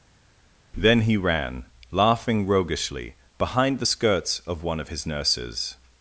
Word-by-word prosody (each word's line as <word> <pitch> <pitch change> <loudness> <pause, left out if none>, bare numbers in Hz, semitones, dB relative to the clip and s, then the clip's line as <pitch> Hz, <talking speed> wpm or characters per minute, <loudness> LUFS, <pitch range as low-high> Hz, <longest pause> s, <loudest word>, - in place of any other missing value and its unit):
Then 115 +1 +6
he 110 0 +3
ran, 75 -10 -2 0.3
laughing 115 +1 +2
roguishly, 85 -9 -1 0.2
behind 130 +1 +1
the 120 - +1
skirts - - +1
of 85 -2 -7
one 85 -2 -4
of 75 - -9
his - - -7
nurses. 70 -6 -1
90 Hz, 130 wpm, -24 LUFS, 75-115 Hz, 0.3 s, Then